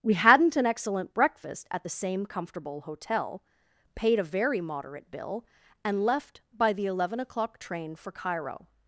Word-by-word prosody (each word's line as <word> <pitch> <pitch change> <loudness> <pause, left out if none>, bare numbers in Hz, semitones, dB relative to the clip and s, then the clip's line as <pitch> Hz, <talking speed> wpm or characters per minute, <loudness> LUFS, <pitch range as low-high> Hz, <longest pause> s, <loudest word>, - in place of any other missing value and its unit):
We 220 -3 +4
hadn't 270 - +9
an 270 -4 +3
excellent 210 -5 -2
breakfast 280 +6 0
at - - -6
the - - -8
same 190 0 -3
comfortable 170 -6 -9
hotel, 155 +9 -5 0.5
paid 225 0 +3
a - - +2
very 190 - 0
moderate 145 -3 -9
bill, 220 +4 -8 0.4
and 205 -1 0
left 265 +5 -1 0.2
by 225 -2 +4
the 200 -1 -3
eleven 185 +4 -2
o'clock 230 -3 -5
train 160 -3 -8
for 195 +3 -13
Cairo. 170 -8 -6
200 Hz, 160 wpm, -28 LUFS, 175-230 Hz, 0.5 s, hadn't